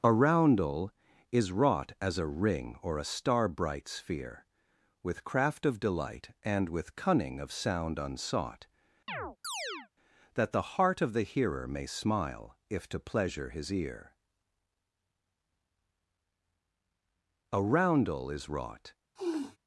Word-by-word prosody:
"A 115 - +9
Roundel 115 - +6 0.4
is 120 -6 +3
wrought 140 +9 +3
as 95 -3 0
a - - 0
ring 75 - -1
or 80 -3 -2
a 75 - -4
star 120 - +3
bright 75 -8 -3
sphere, 65 -3 -7 0.6
With 90 -1 -4
craft 145 +4 +1
of 135 -8 +3
delight 90 - -2
and 100 -4 +1
with 85 -1 -5
cunning 65 +1 +2
of 70 -2 -8
sound 80 -3 -1
unsought, 70 -3 -3 1.7
That - - +1
the - - +3
heart 185 0 +3
of 110 - +2
the 115 -1 +2
hearer 100 - -1
may 70 +1 -5
smile 100 - -2
if - - -5
to - - -5
pleasure - - -2
his 75 +5 -7
ear 95 -4 -5 3.4
A 100 - +3
Roundel 140 - +4
is 75 +1 -7
wrought. 425 - -7
95 Hz, 120 wpm, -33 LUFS, 75-120 Hz, 3.4 s, A